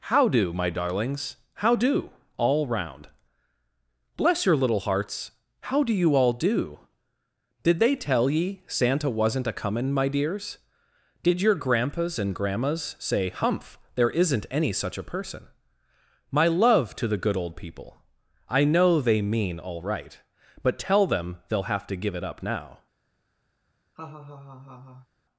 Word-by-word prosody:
"How 265 +3 +5
do, 105 - +2
my 90 +1 -1
darlings? 100 +11 -3 0.2
How 230 +3 +3
do, 250 +4 +1 0.3
all 140 +5 +2
round? 105 -9 -5 1.1
Bless 345 +1 +3
your 175 -5 +5
little 120 -6 +1
hearts, 100 +1 -3 0.3
how 285 +3 +1
do 235 -4 0
you 170 -7 +3
all 125 -3 +5
do? 180 - -1 0.8
Did 170 0 +4
they 240 +5 +5
tell 135 - +1
ye 180 +6 -1
Santa 135 +4 +1
wasn't 110 +2 0
a 115 - -1
comin', 120 +7 -2
my 135 -1 +2
dears? 155 +9 -3 0.6
Did 175 +1 +3
your 215 +1 +5
grandpas 140 +5 -1
and 100 -2 -2
grandmas 125 - -2
say, 95 -2 -1
'Humph! - - -3 0.2
there 120 -1 +3
isn't 155 - +2
any - - +1
such - - -3
a - - -9
person.' - - -8 0.8
My 150 +4 +4
love 175 - +4
to 120 - -1
the 105 -1 0
good 100 +1 -1
old 85 -2 -5
people. 85 -2 -14 0.4
I 135 +4 +3
know 170 +1 +5
they 110 -4 +3
mean 100 -5 -1
all 85 -2 -8
right; 105 +3 -6 0.4
but 130 -1 0
tell 200 0 +3
them 90 - -3
they'll 110 0 -1
have 100 0 -3
to 95 - -5
give 100 0 -4
it 90 - -6
up 95 - -8
now!" - - -6
130 Hz, 150 wpm, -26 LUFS, 100-170 Hz, 1.1 s, How